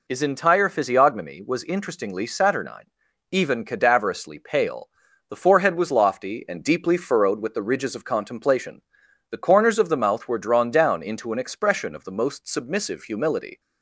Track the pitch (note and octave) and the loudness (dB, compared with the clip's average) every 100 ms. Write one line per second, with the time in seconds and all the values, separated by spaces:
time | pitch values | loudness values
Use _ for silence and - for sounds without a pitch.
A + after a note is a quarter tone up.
0 | _ C3 D3 C3+ E3 F#3 G3 E3 B2 B2 | _ -4 -4 0 2 2 2 -2 0 4
1 | C#3+ A2 D2+ C#2+ G#2+ B2+ - F#3+ G3 - | 4 2 -12 -14 -8 -8 -4 -6 -6 -10
2 | G#2 F#2 A2+ - F#3+ D#3 C#2+ G1+ _ _ | -10 -6 -8 0 0 0 -8 -14 _ _
3 | _ _ _ F#3+ D3+ A#2 G#2+ A2+ A#2+ A#2+ | _ _ _ -2 0 -2 -4 2 4 4
4 | G#2 E2+ - D2+ - D3 G2+ A#1 - _ | 2 -4 -12 -16 -4 -2 -2 -4 -16 _
5 | _ _ _ - F3 F#3+ F#3+ E3+ E3+ B2+ | _ _ _ -2 4 6 4 0 0 4
6 | G2+ - G2 G2+ E2 F2+ C3 E3 E3+ F3 | 4 2 -10 -10 -10 -6 0 0 2 -2
7 | - A#2 G2 G#2 G#2+ A#2 G2+ C3 C3 A2 | 2 2 4 2 -4 -6 -2 -2 -4 -8
8 | - A2+ G#2 A#2+ C#3 C3 - - _ _ | -4 -4 -4 -4 0 0 -2 -18 _ _
9 | _ _ _ - - G3 A3+ A3 F3 D3 | _ _ _ -6 4 6 6 2 0 2
10 | G#2+ A2+ - A#2 G#2 A#2+ A#2+ D#3 D#3 F2 | 2 0 -2 -4 2 2 4 2 2 0
11 | D#2+ A2 A#2+ A2 B2+ - G#3 - F2+ D2+ | -4 -8 -6 -6 -8 -4 -2 -2 -6 -10
12 | - F#2+ C3 - - D3+ B2 G3 - E2 | -10 -4 -4 -6 -8 -8 -4 -6 -6 -10
13 | - G#2+ D#3 A#2 - - _ _ | -8 -4 -2 -4 -8 -20 _ _